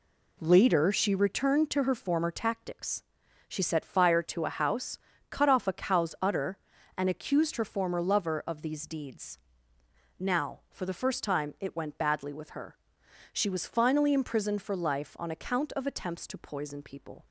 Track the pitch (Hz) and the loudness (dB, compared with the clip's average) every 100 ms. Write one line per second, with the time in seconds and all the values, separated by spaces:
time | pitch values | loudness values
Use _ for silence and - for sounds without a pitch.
0 | _ _ _ _ 156 180 233 160 170 196 | _ _ _ _ 6 8 8 6 4 2
1 | - 196 202 - 269 285 311 294 254 254 | 0 2 0 2 2 2 2 0 0 -2
2 | - 170 170 - 226 226 - - - - | 0 0 0 -2 -4 -4 -10 -12 -10 -10
3 | _ _ _ _ _ - 175 160 - 190 | _ _ _ _ _ -4 0 -2 0 2
4 | 180 170 170 - 151 - 147 226 - - | 4 4 0 -4 -4 -2 -2 -2 -6 -12
5 | _ _ _ - 285 262 - - - 185 | _ _ _ 0 4 4 2 -6 0 2
6 | 170 - 190 180 143 196 _ _ - - | 2 -2 -2 0 -2 -6 _ _ -14 -2
7 | 185 185 - 285 311 - 220 202 185 175 | -2 -2 2 2 2 -2 -4 -2 0 0
8 | 180 202 170 156 - 151 156 151 - 160 | 2 2 2 -4 -4 -6 -6 -6 -8 -8
9 | 143 - - - _ _ _ _ _ _ | -8 -12 -18 -18 _ _ _ _ _ _
10 | _ _ 190 175 143 120 _ - 180 185 | _ _ 0 0 -2 -8 _ -8 -6 -2
11 | 254 247 - 175 147 - 190 - 156 - | -2 -2 0 0 0 -4 -6 -4 -6 0
12 | 151 151 143 143 151 143 98 - _ _ | 0 0 -2 -10 -10 -10 -12 -14 _ _
13 | _ - - - 202 180 - - 240 285 | _ -20 -10 -4 -2 -2 -2 2 2 4
14 | 294 277 262 220 202 202 - 190 165 139 | 4 2 2 -2 0 -4 -4 -2 0 -2
15 | 147 - 165 160 - 247 302 - 262 - | -4 -8 -8 -6 -2 -2 -2 -4 -6 -6
16 | 185 170 - 180 - 143 147 143 - 143 | -6 -8 -10 -12 -8 -8 -6 -10 -12 -16
17 | - 123 _ | -14 -18 _